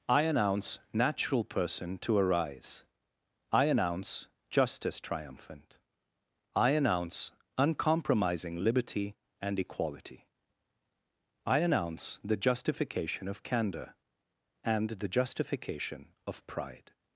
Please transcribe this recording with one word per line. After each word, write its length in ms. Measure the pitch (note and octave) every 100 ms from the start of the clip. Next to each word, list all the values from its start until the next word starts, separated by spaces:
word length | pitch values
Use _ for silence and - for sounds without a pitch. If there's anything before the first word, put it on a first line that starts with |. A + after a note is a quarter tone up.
| -
I 140 | C3
announce 560 | D#3+ D3 G#2 G2 - - _
natural 520 | A2 B2+ D3+ - C3
person 540 | G#2+ G2+ F2 - F2+ F#2
to 180 | - G#2+
arise, 680 | F#2 F2 D#2+ C2 - - - _ _ _ _ _ _
I 140 | A2+
announce 600 | D3 B2+ F2+ F2 G2 - - _ _
justice 500 | - B2 - F2+ -
triumphant, 760 | - D#2 D2 C2 - D2+ _ - _ _ _ _ _ _ _
I 160 | G2 A#2+
announce 600 | D3+ C3 F2+ E2+ - - _ _ -
uncompromising 1000 | D3 D3+ D#3+ D#3+ - A#2 F#2 F2 E2+ E2+
liberty 580 | G2+ B2+ - G#2 G2+ - _ _
and 180 | G2+ F#2+
equality, 680 | F#2 - D#2+ C#2+ - - _ _ _ _ _ _ _ _ _ _ _ _
I 140 | - C3+
announce 600 | E3+ C3 E2+ E2 - -
the 140 | G2+ G#2+
justification 920 | B2+ B2 - - C#3+ - E2 - F#2
of 160 | G2
candor 520 | - A#2+ G#2+ E2 C2 _ _ _ _ _ _ _
and 260 | A#2 A2 G#2+
the 180 | G2+ G2
justification 1000 | B2 B2+ - D3 C3+ - D2+ - C#2 C#2 _ -
of 180 | -
pride. 460 | - - C#2 B1+ - _ _